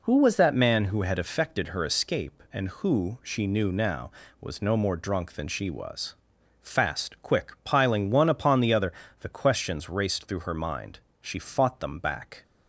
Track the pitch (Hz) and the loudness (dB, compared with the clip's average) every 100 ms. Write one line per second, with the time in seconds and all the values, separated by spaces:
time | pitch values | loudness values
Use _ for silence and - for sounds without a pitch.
0 | - 269 269 202 165 131 123 113 101 104 | 4 6 6 6 4 6 4 4 2 0
1 | 92 90 87 - 160 - 80 92 78 - | 0 0 -2 -2 -2 -2 -4 -4 -2 -2
2 | - 160 73 _ - - 95 - 196 123 | -2 -4 -6 _ -12 -8 -6 -4 0 0
3 | 90 117 - - 101 104 104 92 107 69 | 0 -6 -8 -2 0 2 0 0 -2 -2
4 | 60 - - _ - - 101 110 104 85 | -8 -16 -20 _ -12 -4 0 2 0 -2
5 | 98 95 85 - 73 - 98 69 - - | -2 -4 -4 -8 -8 -6 -6 -6 -10 -10
6 | - - _ _ _ _ - - 101 73 | -12 -12 _ _ _ _ -4 0 0 -2
7 | - - - 139 - - - 143 131 107 | -10 -12 -2 -2 -2 -16 0 2 4 2
8 | 98 127 160 151 147 131 117 110 92 - | 2 2 2 2 2 4 4 2 2 -4
9 | - _ - - 139 - - 78 82 92 | -20 _ -14 0 2 2 -2 -4 -4 -2
10 | 98 - - 92 90 80 82 67 52 - | -2 -2 -4 -6 -4 -4 -4 -6 -10 -18
11 | _ _ - 92 - - 127 - 73 73 | _ _ -10 -10 -4 2 2 0 -10 -4
12 | 76 71 - - _ _ | -6 -6 -12 -20 _ _